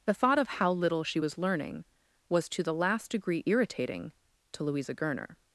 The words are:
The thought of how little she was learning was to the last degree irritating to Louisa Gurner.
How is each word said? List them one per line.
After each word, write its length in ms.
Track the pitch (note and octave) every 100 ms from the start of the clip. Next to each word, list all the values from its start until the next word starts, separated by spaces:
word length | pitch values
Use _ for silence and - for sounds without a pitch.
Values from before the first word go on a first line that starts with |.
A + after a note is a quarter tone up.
The 80 | -
thought 260 | G3+ B3+ C#4+
of 80 | C4
how 240 | - F#3
little 320 | F3+ E3+ E3
she 180 | D#3+ D#3+
was 200 | D3+ -
learning 480 | F#3 F3 C#3 - - _ _ _ _
was 180 | F3 -
to 140 | -
the 100 | E3
last 380 | D#3+ F3+ A3 -
degree 340 | G#3+ F#3 E3+
irritating 680 | - A3+ A#3+ - B2 F2 D3+ _ _ _ _
to 120 | -
Louisa 300 | D3 C#3+ C3
Gurner. 440 | C3 D#3 C3+ - - _